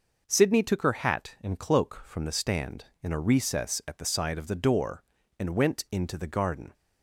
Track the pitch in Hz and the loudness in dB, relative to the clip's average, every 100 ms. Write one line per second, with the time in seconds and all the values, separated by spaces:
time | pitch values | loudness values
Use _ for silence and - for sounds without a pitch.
0 | _ _ _ - 196 226 214 196 151 - | _ _ _ 4 6 6 2 2 0 0
1 | 127 78 - - 101 92 - 147 - - | 0 -2 -6 -8 -6 -6 4 4 4 -6
2 | - - 78 - - 90 65 - - _ | -10 -6 -4 -2 -2 -2 -4 -10 -18 _
3 | 87 78 85 131 - 73 58 - - - | -4 -2 2 2 2 -4 -4 -6 -8 -8
4 | - - 80 80 78 92 131 113 62 - | -4 -2 -2 -4 -6 0 2 2 0 -8
5 | _ _ _ _ 90 87 147 - - 98 | _ _ _ _ -4 0 0 0 -6 -4
6 | 87 87 78 101 95 82 - _ _ _ | -4 -4 -4 -2 -2 -4 -12 _ _ _